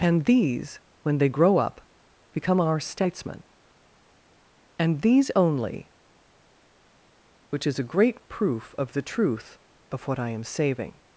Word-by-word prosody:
And 170 -3 +3
these 155 - +2 0.2
when 145 -1 +1
they 140 -1 +5
grow 165 +9 +5
up - - -2 0.5
become 185 0 +1
our 160 -2 +2
statesmen, 180 +5 -5 1.4
and 165 -3 +1
these 265 +4 +5
only, 150 - +1 1.6
which 145 +1 -4
is 140 -2 -1
a 125 +2 -6
great 225 +5 +2
proof 125 - -3
of 135 -4 -4
the 140 - -2
truth 125 - -3 0.3
of - - -9
what 130 -2 -3
I 120 -1 -3
am 110 0 -7
saving. 130 -5 -3
150 Hz, 135 wpm, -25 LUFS, 130-185 Hz, 1.6 s, they